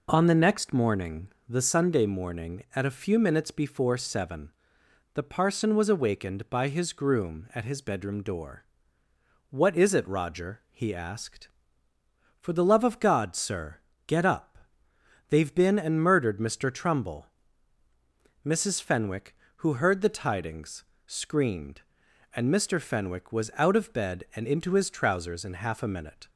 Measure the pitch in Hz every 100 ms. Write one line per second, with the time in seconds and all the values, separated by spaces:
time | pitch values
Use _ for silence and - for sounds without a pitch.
0 | - 160 170 160 170 208 - 131 117 101
1 | 87 78 95 _ - 120 127 170 180 156
2 | 104 95 90 85 82 90 - 131 135 -
3 | - 220 208 156 156 - 143 - 127 123
4 | - 107 90 82 76 _ _ _ _ _
5 | _ - 135 - 190 - 214 214 214 190
6 | 117 98 95 98 - 123 135 151 170 -
7 | 139 127 87 80 101 123 110 139 - 98
8 | 98 104 98 87 73 - _ _ _ _
9 | _ _ _ _ _ 135 185 165 196 175
10 | 92 95 87 82 87 101 _ _ 110 90
11 | 85 107 - - - _ _ _ _ _
12 | _ _ _ _ - 170 175 220 240 -
13 | 214 143 101 - - 95 78 - _ _
14 | - 156 180 120 _ - _ _ _ _
15 | _ _ _ 151 151 175 185 202 160 160
16 | 170 185 117 101 110 - 135 131 175 151
17 | 92 76 - _ _ _ _ _ _ _
18 | _ _ _ _ 143 165 202 180 - 131
19 | 107 95 - _ _ _ 160 127 175 196
20 | 202 - 147 101 82 80 78 - _ _
21 | _ - - 151 131 87 71 67 _ _
22 | _ _ _ - 120 196 - 175 - 117
23 | 95 90 - 110 110 - 165 208 - 120
24 | 95 92 - - 113 151 180 196 190 -
25 | 113 92 85 85 104 90 113 110 113 92
26 | 76 _ -